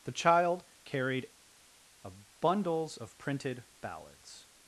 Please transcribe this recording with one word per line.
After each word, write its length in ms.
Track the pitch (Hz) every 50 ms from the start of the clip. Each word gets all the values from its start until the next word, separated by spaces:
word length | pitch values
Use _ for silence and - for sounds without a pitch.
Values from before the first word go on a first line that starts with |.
| _
The 80 | -
child 520 | 123 - - 170 170 170 180 175 175 180 - - - - -
carried 460 | - - 135 127 131 131 131 123 - - - - - - - - - - - - - - - -
a 80 | 98 90 98 104 - - -
bundles 580 | - 160 185 208 196 175 165 160 160 151 -
of 220 | - 117 104 -
printed 460 | - - 147 139 135 - 135 123 120 117 - - -
ballads. 640 | - 98 85 80 76 73 71 - - - - - - - - - -